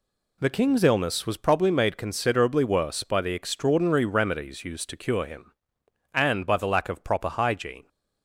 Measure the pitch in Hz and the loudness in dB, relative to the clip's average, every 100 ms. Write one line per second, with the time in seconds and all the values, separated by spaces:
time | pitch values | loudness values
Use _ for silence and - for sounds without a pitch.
0 | _ _ _ _ 135 - 269 262 165 110 | _ _ _ _ -4 0 2 4 6 4
1 | 85 - - 104 - 156 190 156 110 - | 2 -2 -6 -2 2 2 2 2 0 -2
2 | 107 - 123 120 120 147 123 95 76 - | -8 -2 0 2 2 2 2 2 0 -6
3 | - 101 90 90 - - 135 160 175 147 | -2 -2 0 -4 -6 -2 0 2 2 2
4 | 113 104 104 78 69 65 90 82 - - | 2 0 0 -2 -6 -12 -10 -10 -10 -8
5 | - 110 76 76 - _ _ _ _ _ | -2 -2 -2 -10 -16 _ _ _ _ _
6 | _ 135 143 104 90 101 98 95 - 87 | _ 0 0 0 0 0 2 0 -2 -10
7 | - 98 90 98 120 110 - 62 - _ | -4 -2 -2 -2 -2 -2 -8 -14 -20 _
8 | _ _ | _ _